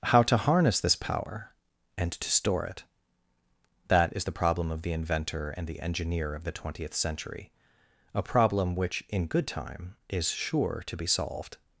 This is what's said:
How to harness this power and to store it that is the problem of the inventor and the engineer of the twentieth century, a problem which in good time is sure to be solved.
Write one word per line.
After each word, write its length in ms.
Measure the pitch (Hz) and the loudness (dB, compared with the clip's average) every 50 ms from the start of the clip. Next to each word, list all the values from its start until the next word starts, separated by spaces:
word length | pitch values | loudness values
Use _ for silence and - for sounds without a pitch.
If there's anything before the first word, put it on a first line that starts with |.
| - | 2
How 180 | - - 120 120 | 6 6 6 8
to 140 | - 123 | 6 4
harness 420 | 110 - 151 160 180 170 123 95 - | 4 4 4 4 6 6 4 4 2
this 160 | - - - | 2 0 0
power 580 | - - - 87 - - - - 110 - - _ _ _ _ _ _ _ _ _ | 0 0 -4 -2 -4 -4 -6 -8 -10 -12 -14 _ _ _ _ _ _ _ _ _
and 160 | - 87 85 | -2 -2 -2
to 200 | - - - - | -2 -6 -4 -2
store 340 | - - - 104 92 85 85 | -2 0 2 0 0 0 -2
it 180 | 87 95 - - _ _ _ _ _ _ _ _ _ _ _ _ _ _ _ _ _ _ _ _ | -6 -8 -12 -18 _ _ _ _ _ _ _ _ _ _ _ _ _ _ _ _ _ _ _ _
that 280 | - 95 90 85 87 - | 4 6 6 6 4 0
is 80 | 101 - | -4 -4
the 80 | - | -4
problem 400 | 85 - 87 85 82 87 85 80 | -2 0 2 2 2 2 0 -2
of 120 | 80 78 80 | -2 -2 -2
the 100 | 87 82 | -2 -2
inventor 560 | 80 80 82 82 78 78 - - 78 76 73 | -2 0 0 0 -2 -2 -4 -4 -4 -6 -4
and 160 | - - 85 | -6 -6 -6
the 140 | 80 80 - | -6 -6 -4
engineer 520 | - 85 87 87 82 82 85 82 78 76 73 | -4 -4 -2 -2 -2 0 0 0 0 -2 -4
of 120 | 76 82 | -4 -6
the 60 | 82 | -6
twentieth 420 | - - - 80 76 - 80 73 - | -6 -6 -8 -8 -6 -6 -8 -6 -4
century, 580 | - - 85 78 - - - - - - _ _ _ _ _ _ _ _ _ _ _ _ _ - | -4 -2 -2 -4 -4 -8 -10 -10 -12 -14 _ _ _ _ _ _ _ _ _ _ _ _ _ -4
a 100 | 110 - | -4 -4
problem 500 | - - 123 113 110 107 98 92 90 90 | 2 4 4 4 6 4 2 2 2 2
which 300 | 90 92 90 - - - _ | 0 0 -2 -2 -6 -8 _
in 180 | - 95 85 | -2 0 0
good 180 | 80 - 170 147 | 2 0 -2 -2
time 520 | - - - 65 - - - 87 92 98 _ _ - | -2 -6 -8 -8 -8 -10 -10 -12 -12 -14 _ _ -4
is 220 | 101 90 82 - | -4 -2 -2 -2
sure 500 | - - - - - 156 110 85 82 78 - | -4 -4 -6 -2 0 0 0 0 -2 -6 -6
to 100 | - - | -8 -8
be 80 | 78 85 | -6 -2
solved. 520 | 85 - - 80 - - - - - - - _ _ _ _ | -2 -2 -2 -2 -4 -6 -8 -10 -10 -14 -20 _ _ _ _